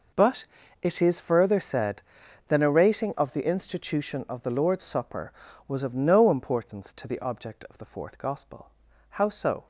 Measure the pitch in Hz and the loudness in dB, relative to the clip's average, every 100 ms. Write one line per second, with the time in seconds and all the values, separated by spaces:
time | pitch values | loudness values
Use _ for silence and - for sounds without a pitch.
0 | _ - 220 - - - - _ 175 - | _ 2 4 2 -14 -20 -20 _ -4 2
1 | 175 175 - 170 190 202 - 127 107 101 | 2 2 2 4 4 2 0 -2 -2 -4
2 | _ - - - _ 151 147 147 196 214 | _ -20 -20 -20 _ 2 4 6 4 4
3 | 208 - 139 147 151 185 - 185 - 151 | -4 -2 -2 0 -2 -2 -4 -6 -4 -4
4 | - 139 - 123 127 123 165 185 - 135 | -2 -8 -8 -8 -4 0 0 0 -2 -4
5 | - 101 78 - - - - 135 135 123 | -4 -8 -10 -14 -20 -20 -8 -4 -4 -2
6 | 147 196 226 139 - 123 - 101 - - | 4 6 6 4 0 -4 -4 -14 -12 -14
7 | 117 127 127 117 113 - - - 110 98 | -8 -6 -6 -8 -10 -14 -20 -18 -14 -10
8 | 78 - 127 139 - - - _ _ _ | -12 -8 -6 -6 -12 -18 -20 _ _ _
9 | _ - 208 - 143 107 | _ -2 -2 0 -2 -2